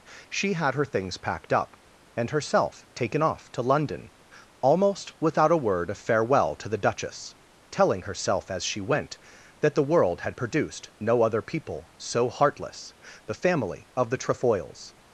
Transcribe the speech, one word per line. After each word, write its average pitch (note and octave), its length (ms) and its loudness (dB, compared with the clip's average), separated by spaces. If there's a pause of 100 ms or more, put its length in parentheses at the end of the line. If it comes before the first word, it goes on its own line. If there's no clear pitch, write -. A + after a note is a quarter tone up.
(300)
She G3+ 220 -2
had D#3+ 200 0
her C#3+ 100 0
things F#2+ 360 -2
packed - 340 -4
up, G2+ 240 0 (400)
and A#2+ 140 -2
herself D3 640 0
taken B2+ 260 -2
off D3 300 -2
to - 100 -6
London, B2 500 0 (480)
almost F#3 600 2
without D#3 320 4
a E3+ 60 4
word F#2+ 340 0
of G2+ 80 -6
farewell A2+ 560 2
to - 120 -14
the G#2 120 -4
Duchess, - 560 -4 (380)
telling C3+ 300 2
herself F#2 460 -2
as F#2 140 -6
she - 180 -6
went G2+ 380 -2 (420)
that D3 140 4
the D3+ 80 2
world C3+ 380 2
had G2+ 180 -8
produced A#2 640 -4
no A#2 220 2
other A2+ 200 2
people F#2 560 -8
so A#2+ 320 -2
heartless - 640 -2 (320)
the A2 80 -6
family B2 640 -2
of B2 140 0
the B2+ 80 -2
Trefoils. - 760 -2 (180)